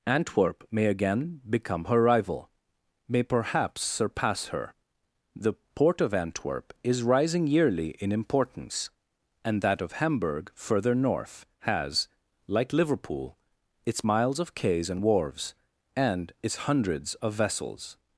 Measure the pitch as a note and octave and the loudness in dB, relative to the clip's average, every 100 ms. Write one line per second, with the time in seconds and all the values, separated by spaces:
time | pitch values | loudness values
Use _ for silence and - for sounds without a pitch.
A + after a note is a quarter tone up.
0 | - C#3 E3+ - F2+ - - A2 G#2+ G2 | 0 0 2 2 2 0 -6 0 0 2
1 | G2 G#2+ E3 D#3+ A#2 A#2 - F2 E2+ A#2 | 2 0 -2 -8 -4 -4 -2 -4 2 4
2 | A#2 A#2+ F#2+ C#2+ - _ _ _ _ _ | 6 4 2 -6 -8 _ _ _ _ _
3 | - B2 A#2+ B2 A2+ E3 G2+ - - - | -2 -2 2 0 2 0 -2 -4 -6 -2
4 | G#2+ - A#2 G2 - D2+ A1 _ _ _ | -2 0 -2 -2 -4 -6 -8 _ _ _
5 | _ _ _ - G#2+ - _ - D3+ F3+ | _ _ _ -2 -2 -2 _ 2 4 4
6 | D3 G2 E2 - C#2 C2 - - B2 B2 | 0 0 -2 -6 -6 -6 -8 -6 -2 0
7 | A#2+ B2+ D#3+ F3 D#3 D3+ D3+ E2+ D#2+ - | 4 4 4 0 2 4 4 2 -4 -4
8 | G2 G#2+ A2 C#3 B2 - F2 - - _ | -2 -2 0 0 0 -4 -10 -8 -10 _
9 | _ _ _ _ A2+ G#2+ G2 G2 F2+ - | _ _ _ _ -2 2 2 0 -2 -2
10 | D#3+ C#3 E2+ D2+ - - - G#2 A#2 B2 | 0 0 -2 -4 -8 -16 0 2 2 2
11 | C3 D#2 - - - _ - F#2+ C#2+ D2 | 2 0 -4 -16 -20 _ -2 -2 -2 -4
12 | - _ _ _ - G#2 B2+ D3 E3 B2+ | -6 _ _ _ -2 -2 0 0 0 -2
13 | - C#2+ C2 _ _ _ _ _ - - | -4 -8 -8 _ _ _ _ _ -6 -2
14 | G#2+ G#2+ B2 C#3 F3 - G#2 E2+ E2+ F#2 | 0 2 2 -2 -6 -2 0 0 -2 0
15 | G#2+ G2+ D2 - - _ _ _ _ - | 2 2 0 -8 -12 _ _ _ _ -2
16 | C3+ F2+ E2+ _ A2 - - C#3+ F#2+ D2+ | 0 -2 -6 _ -6 -4 0 0 0 -2
17 | D2+ - A2+ G#2 G#2 - B1 G#1 - - | -6 -6 -6 -2 -2 -2 -8 -10 -16 -18
18 | _ | _